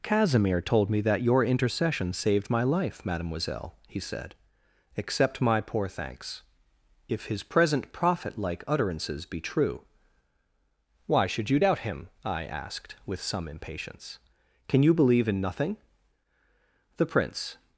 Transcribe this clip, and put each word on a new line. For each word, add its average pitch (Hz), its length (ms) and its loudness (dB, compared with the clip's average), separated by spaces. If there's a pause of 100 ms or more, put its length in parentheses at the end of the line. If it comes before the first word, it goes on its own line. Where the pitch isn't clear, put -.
"Casimir 120 580 4
told 104 280 4
me 107 120 2
that 104 200 2
your 123 240 4
intercession 127 680 0
saved 101 360 0
my 117 140 2
life, 147 420 -2
mademoiselle," 82 720 -4 (120)
he - 120 -6
said. - 340 -8 (640)
"Accept - 440 0
my 113 200 4
poor 101 260 -4
thanks. - 540 -10 (680)
If 110 200 -4
his 104 160 -4
present 151 500 2
prophet - 460 -2
like 90 260 -2
utterances 90 600 -2
be 85 120 -6
true" 98 460 -2 (1200)
"Why 123 200 4
should 104 240 -4
you 139 80 4
doubt 180 220 2
him?" 71 320 -8 (120)
I 82 220 -4
asked, - 500 -10 (100)
with 95 160 -6
some 87 280 -6
impatience. - 680 -12 (500)
"Can 135 140 6
you 160 120 6
believe 123 320 6
in 98 140 0
NOTHING?" 143 380 -4 (1160)
The 160 120 2
Prince - 500 -2 (200)